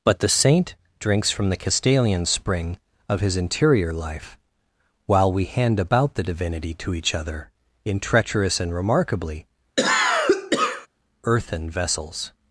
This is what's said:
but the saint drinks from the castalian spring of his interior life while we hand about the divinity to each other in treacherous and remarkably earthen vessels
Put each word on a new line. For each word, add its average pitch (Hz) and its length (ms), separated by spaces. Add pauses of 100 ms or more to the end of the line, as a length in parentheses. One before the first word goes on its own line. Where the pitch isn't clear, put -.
but 104 160
the 104 100
saint 165 460 (240)
drinks 104 300
from 101 200
the 92 80
castalian 107 680
spring 87 540 (280)
of 98 140
his 95 160
interior 92 560
life 80 440 (680)
while 95 260
we 95 140
hand 117 340
about 120 360
the - 80
divinity 82 520
to 92 200
each 82 180
other 78 380 (340)
in 98 140
treacherous 104 600
and 87 140
remarkably 90 720 (1800)
earthen 95 440
vessels 82 600 (200)